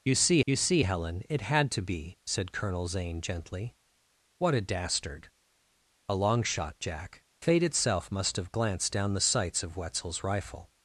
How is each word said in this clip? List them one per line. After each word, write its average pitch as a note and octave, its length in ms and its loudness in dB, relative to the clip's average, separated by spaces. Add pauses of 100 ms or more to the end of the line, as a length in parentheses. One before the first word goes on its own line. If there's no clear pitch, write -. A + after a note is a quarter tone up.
"You C3 120 4
see E3 300 6
you C3+ 120 2
see, E3 280 4
Helen, F2+ 460 -2
it - 140 -2
had D3 300 2
to G#2+ 100 -2
be," F2+ 420 -6
said - 280 -4
Colonel F2+ 340 -2
Zane E2+ 340 -4
gently. F2+ 540 -6 (640)
"What C#3+ 160 2
a A#2 60 2
dastard! F2 680 -4 (800)
A G2+ 60 2
long G#2+ 280 4
shot, - 360 -4
Jack! E2+ 460 -8 (180)
Fate E3+ 200 6
itself A#2 480 0
must G2 260 -2
have F2+ 140 -6
glanced G#2+ 400 0
down G2+ 220 2
the F#2+ 80 0
sights - 420 2
of E2+ 140 -8
Wetzel's E2 460 -6
rifle." F#2+ 480 -4 (140)